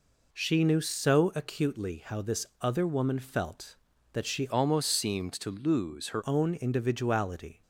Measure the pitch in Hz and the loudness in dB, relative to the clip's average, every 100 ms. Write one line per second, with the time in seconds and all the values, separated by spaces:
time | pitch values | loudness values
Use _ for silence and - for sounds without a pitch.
0 | _ _ _ - - 160 160 156 151 - | _ _ _ -8 0 4 6 4 0 0
1 | 147 143 180 156 - - 147 110 98 82 | 6 6 4 0 -8 -2 -2 -2 -6 -6
2 | - 107 104 110 - _ 123 131 180 139 | -6 -6 -2 -4 -6 _ 0 0 0 2
3 | 131 131 127 113 82 - - - _ _ | 0 0 -2 -4 -4 -8 -18 -20 _ _
4 | _ 117 - - 131 120 139 156 143 - | _ -6 -4 -4 0 2 4 2 2 0
5 | 110 98 90 - 110 98 143 151 85 73 | 0 -2 -4 -6 -8 -4 0 0 0 -8
6 | - 107 139 143 160 170 123 127 120 120 | -6 -6 0 0 0 0 -2 0 0 0
7 | 120 110 98 87 82 - | 0 0 0 -6 -12 -18